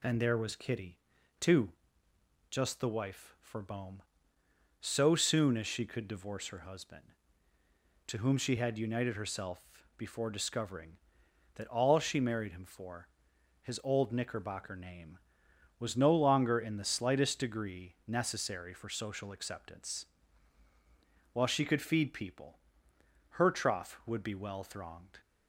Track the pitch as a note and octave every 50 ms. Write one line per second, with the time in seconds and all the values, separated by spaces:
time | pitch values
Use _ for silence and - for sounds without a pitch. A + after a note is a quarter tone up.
0 | - B2 A#2+ A2+ A#2+ A#2+ A#2+ A2+ A2+ G#2 - - - - B2 A2 F#2+ F2+ - _
1 | _ _ _ _ _ _ _ _ - E3 F3 D3+ G#2+ E2+ - _ _ _ _ _
2 | _ _ _ _ _ _ _ _ _ _ - C3+ C3 - - - - A#2+ G#2+ A2+
3 | G2+ G2 F#2+ - - - - _ _ - - A2+ G2 G2 G#2 G2 G2 F#2+ F#2+ F#2+
4 | - _ _ _ _ _ _ _ _ _ _ _ _ _ _ _ - - - -
5 | C#3 D#3 E3 D3+ - - - D#3 D3+ C#3 A#2+ A2+ G#2+ - - - A#2 G#2 - A#2+
6 | G#2+ G2 G#2+ F#2 F#2+ G#2 G2+ F#2+ - - - F2+ E2 F#2+ F#2+ F#2 - _ - D2+
7 | _ - _ _ _ _ _ _ _ _ _ _ _ _ _ _ _ _ _ _
8 | _ - - G#2 G#2+ C3 C#3 C3 - - B2+ A2+ B2 A#2+ A2 G#2+ A2+ A2 A2 A#2
9 | B2 B2 G#2+ G2+ G#2+ - - - G2 F#2 F2 - - - - - _ _ _ -
10 | A2+ - - A#2 A2+ A2+ G#2 G2+ - - - B2 A2 F#2 F#2+ E2+ D#2+ D#2+ E2+ -
11 | _ _ _ _ _ _ _ _ _ _ _ - A2 - B2 A#2 B2 C3+ D#3 D#3+
12 | - - - D3 B2+ A#2+ A#2 A2+ G#2+ G2+ E2+ F2+ F2+ - - - F#2+ F2+ F2 F2
13 | F2 _ _ _ _ _ _ _ _ _ _ _ _ - A#2+ - - C3+ C3+ C3+
14 | C3+ G#2 A#2 B2 A#2+ - - A2 F2+ G#2 G2 F#2 - - G2+ F#2 F2+ F2+ F2 E2+
15 | D#2+ D#2 F2 - _ _ _ _ _ _ _ _ - _ _ _ A#2+ A#2 A2+ B2
16 | C3+ D3 E3 E3 D3 C#3 C3+ C3+ B2+ A#2 A#2+ A#2 A2 A2 G#2+ G2+ G2 - - -
17 | A#2+ B2 C3+ C3+ C#3 C3+ - - C3+ A#2 A2 A2 G#2+ G2 F2+ F2+ F#2 F2+ - _
18 | _ - A2+ A#2+ A#2 - - G2+ - - G2+ F2+ F2 F2+ F2+ - - G2 - -
19 | A2+ G#2 G2 - G#2 G2+ G2 - - - F2+ F2 - - - - - - - -
20 | - _ _ _ _ _ _ _ _ _ _ _ - _ _ _ _ _ - _
21 | _ _ _ _ _ _ _ A#2+ B2+ B2 - - D3 - D#3 C#3+ - - D#3+ D#3+
22 | D3+ C3 - - G#2+ F2+ - - - C#2+ - _ _ _ _ _ _ _ _ _
23 | _ _ _ _ _ _ - - F3 F#3 F3+ - - C3 G#2 F2+ - - - -
24 | _ - A2+ A2 F#2 A2 G2+ F#2 G#2 G2+ G2 G2 G2 - - G2+ F#2 E2 E2 E2+
25 | F2+ G2 - - _ _ _ _ _